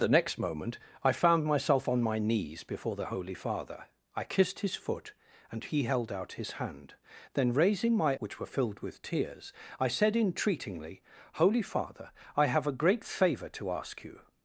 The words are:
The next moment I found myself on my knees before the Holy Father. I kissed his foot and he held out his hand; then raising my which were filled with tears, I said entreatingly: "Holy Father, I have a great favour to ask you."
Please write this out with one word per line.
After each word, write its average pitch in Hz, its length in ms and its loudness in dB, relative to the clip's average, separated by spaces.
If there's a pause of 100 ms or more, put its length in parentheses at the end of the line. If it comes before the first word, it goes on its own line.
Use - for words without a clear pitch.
The 113 180 6
next - 200 -2
moment 90 400 -4 (240)
I 135 80 4
found 165 340 4
myself 139 420 2
on 127 140 2
my 110 160 2
knees 104 460 0
before 107 320 -4
the 92 180 -4
Holy 92 220 -4
Father. 85 500 -6 (300)
I 107 80 -4
kissed - 380 2
his 196 140 -2
foot - 380 -6 (380)
and 117 120 -8
he 147 200 0
held 120 280 0
out 95 300 -6
his 110 120 -6
hand; 73 420 -8 (400)
then 123 180 4
raising 202 460 4
my 147 220 2
which 104 180 -6
were - 140 -8
filled 113 300 0
with - 200 -8
tears, 101 500 -4 (280)
I 131 80 2
said 208 280 2
entreatingly: 117 880 -2 (400)
"Holy 214 220 4
Father, - 480 -6 (240)
I 147 100 4
have 135 220 2
a 135 140 -4
great 196 220 4
favour 139 460 0
to 95 220 -4
ask - 320 -6
you." - 220 -14 (180)